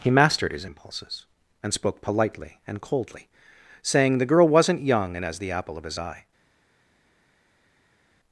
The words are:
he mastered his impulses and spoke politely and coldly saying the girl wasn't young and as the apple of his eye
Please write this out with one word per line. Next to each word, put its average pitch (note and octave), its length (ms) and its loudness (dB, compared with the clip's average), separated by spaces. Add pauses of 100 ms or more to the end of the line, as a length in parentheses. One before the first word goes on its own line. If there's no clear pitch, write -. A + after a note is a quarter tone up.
he - 80 0
mastered C#3 420 4
his D2 140 -10
impulses - 640 -16 (360)
and G#2 140 -6
spoke - 260 -4
politely G#2 680 -2
and G#2 120 -8
coldly - 480 -6 (540)
saying C3+ 360 2
the B2 80 2
girl E3 200 6
wasn't D#3+ 360 4
young G2+ 340 0
and F2+ 80 -6
as E2 160 -6
the F#2+ 100 -6
apple F2 260 -6
of D#2+ 60 -12
his D#2+ 160 -10
eye E2+ 300 -10 (2000)